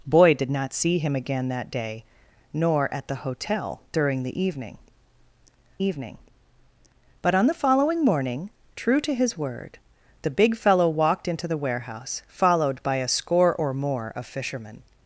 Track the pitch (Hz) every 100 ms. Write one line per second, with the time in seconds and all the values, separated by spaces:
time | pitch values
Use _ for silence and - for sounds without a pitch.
0 | 135 156 175 139 131 139 135 - 170 175
1 | 147 139 123 135 127 127 117 131 110 110
2 | _ _ _ _ _ 151 165 151 143 139
3 | - 135 139 127 - 208 110 - _ 160
4 | 143 131 127 - 190 143 113 - - _
5 | _ _ _ _ _ _ _ - 190 151
6 | 117 - - _ _ _ _ _ _ _
7 | _ _ 175 185 233 330 269 262 294 339
8 | 285 151 131 123 196 _ _ - - 277
9 | 302 247 247 - 143 117 - - _ _
10 | _ _ 156 135 226 220 208 185 170 156
11 | 156 185 - 165 165 156 139 123 120 113
12 | 123 - _ - 185 170 143 131 - 135
13 | 127 - - 175 180 - 147 135 143 131
14 | 110 - 120 139 - 127 107 110 - _